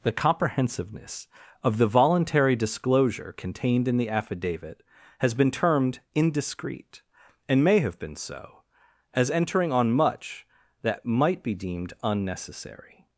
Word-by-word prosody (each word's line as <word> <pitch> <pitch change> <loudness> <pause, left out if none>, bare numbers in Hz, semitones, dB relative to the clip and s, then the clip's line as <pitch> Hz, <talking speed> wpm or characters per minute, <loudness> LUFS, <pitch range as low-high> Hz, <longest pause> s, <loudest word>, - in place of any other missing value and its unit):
The - - +1
comprehensiveness 120 -7 -2 0.4
of 110 - +1
the 120 - +5
voluntary 135 +2 +4
disclosure 125 +2 0
contained 125 +6 -1
in 125 -1 +2
the 120 -2 -1
affidavit 95 -6 -5 0.4
has 125 -3 +1
been 135 +1 +4
termed 130 -3 +1 0.2
indiscreet, 155 -2 -3 0.5
and 135 +2 +4
may 205 +3 +6
have 100 - -4
been 75 -1 -10
so, - - -12 0.5
as 125 +2 +2
entering 170 0 +1
on 120 -2 +3
much 125 - 0 0.4
that - - -3
might 145 +10 +1
be 110 -4 -3
deemed 90 -1 -8
unnecessary. 100 -5 -6
125 Hz, 130 wpm, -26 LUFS, 110-140 Hz, 0.5 s, may